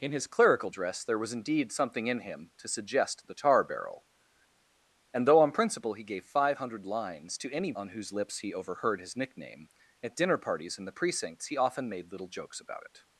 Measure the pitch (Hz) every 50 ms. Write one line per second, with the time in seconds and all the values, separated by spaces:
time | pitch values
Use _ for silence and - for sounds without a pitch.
0 | 135 143 147 139 - - - - 233 208 135 - - 95 92 95 90 90 92 -
1 | - - 113 107 113 107 120 117 104 147 156 151 135 110 - - 143 120 - 123
2 | 110 120 123 117 98 101 80 73 82 - _ - - 110 - 120 107 101 120 135
3 | 110 - - - _ - 92 - - 143 135 113 85 - 69 53 50 50 50 -
4 | _ _ _ _ _ _ _ _ _ _ _ _ _ _ _ _ _ _ _ _
5 | _ _ - 123 123 131 151 165 156 143 143 - 226 220 - - - 113 104 107
6 | 110 104 104 92 - - - 143 143 143 139 - 135 123 113 107 92 95 104 113
7 | 110 92 85 76 78 90 - - - 127 135 160 196 180 117 101 101 101 107 113
8 | 101 - 101 104 101 - - - - 101 87 95 90 - 90 - - 117 104 90
9 | 90 85 - 120 131 - _ 82 73 60 55 71 78 _ _ _ - _ _ _
10 | - 117 - - 170 185 160 127 - 117 90 78 80 87 - - 95 95 - -
11 | 175 180 170 - - 85 82 _ - - 151 135 127 127 - 143 131 117 98 90
12 | 87 85 98 90 92 90 - 95 76 - - - - - - - - - _ -
13 | _ _ _